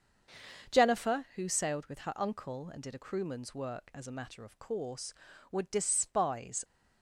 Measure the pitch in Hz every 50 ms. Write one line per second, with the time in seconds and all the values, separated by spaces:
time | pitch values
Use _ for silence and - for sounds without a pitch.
0 | _ _ _ _ _ - - - - - - - - - - 254 240 233 233 -
1 | - 226 240 277 269 - - - 185 185 - - 180 156 147 147 - - 190 -
2 | - - - - 202 202 214 - - - 127 131 151 175 - - 131 135 123 131
3 | - - - 190 196 165 131 120 123 - - 139 135 127 120 - _ - - 143
4 | 127 127 127 131 127 - - - 117 107 - _ - - 226 202 143 123 127 -
5 | - - - - - - - - - - - 190 185 - - 208 - - - -
6 | - - _ 214 185 147 127 - - - 123 - - _ _ _ _ _ _ _